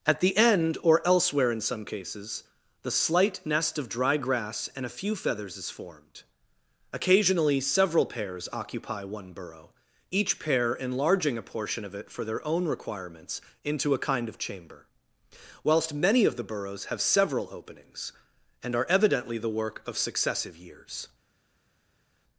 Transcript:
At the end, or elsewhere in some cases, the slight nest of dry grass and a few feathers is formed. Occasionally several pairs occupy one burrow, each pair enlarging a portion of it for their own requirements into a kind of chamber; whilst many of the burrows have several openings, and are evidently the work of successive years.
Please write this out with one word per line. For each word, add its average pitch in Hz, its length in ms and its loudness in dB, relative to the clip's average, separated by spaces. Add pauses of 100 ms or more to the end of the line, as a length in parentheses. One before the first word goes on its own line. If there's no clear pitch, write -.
At 151 120 2
the 190 160 4
end, 185 460 4
or 160 240 6
elsewhere 160 460 4
in 113 100 -2
some 110 240 -4
cases, 101 580 -8 (380)
the 127 80 -4
slight 175 560 2
nest 156 320 0
of 135 100 -4
dry 127 300 0
grass 120 580 -2
and 131 80 -6
a 120 140 -8
few 208 180 -2
feathers 104 420 -4
is 95 120 -8
formed. 78 540 -14 (680)
Occasionally 180 680 4
several 160 480 2
pairs 92 440 -6
occupy 110 520 -6
one 98 280 -8
burrow, 82 380 -12 (400)
each 196 300 -2
pair 123 340 0
enlarging 135 640 0
a 113 60 -6
portion 107 420 -6
of 92 80 -10
it 101 160 -10
for 120 160 -6
their 110 200 -4
own 170 200 0
requirements 92 760 -6 (220)
into 147 300 0
a 127 60 2
kind 123 280 -2
of 107 120 -10
chamber; 85 480 -10 (760)
whilst 156 300 2
many 196 320 4
of 131 100 2
the 120 80 -4
burrows 101 420 -8
have 110 140 -4
several 143 520 2
openings, 82 600 -12 (520)
and 120 120 -2
are 127 140 0
evidently 143 480 4
the 113 160 -2
work 110 320 -4
of 120 140 -4
successive 107 580 -2
years. - 520 -14 (1300)